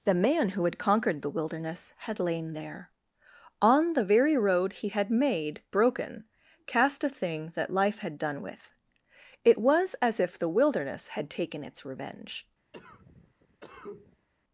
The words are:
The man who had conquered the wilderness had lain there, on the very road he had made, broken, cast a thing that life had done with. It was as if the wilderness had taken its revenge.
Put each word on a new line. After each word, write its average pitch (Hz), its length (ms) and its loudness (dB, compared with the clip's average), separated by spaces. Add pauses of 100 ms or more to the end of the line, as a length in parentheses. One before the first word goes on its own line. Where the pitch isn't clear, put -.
The 196 120 2
man 233 340 2
who 185 160 -2
had 170 140 -2
conquered 202 420 2
the 147 80 -6
wilderness 160 640 -6
had - 240 -8
lain 165 340 -2
there, 156 360 -10 (720)
on 294 320 6
the 262 100 2
very 240 320 4
road 196 380 2
he - 160 -6
had 202 220 -2
made, 208 580 0
broken, - 560 0 (400)
cast 269 380 2
a 294 60 0
thing 165 440 -4
that - 160 -4
life 196 300 0
had 156 180 -8
done 147 240 -4
with. - 300 -14 (720)
It 233 140 8
was 302 420 2
as 233 180 0
if - 200 0
the 170 100 -2
wilderness 180 600 0
had 147 200 -8
taken 156 340 -6
its - 220 -12
revenge. - 640 -12 (2000)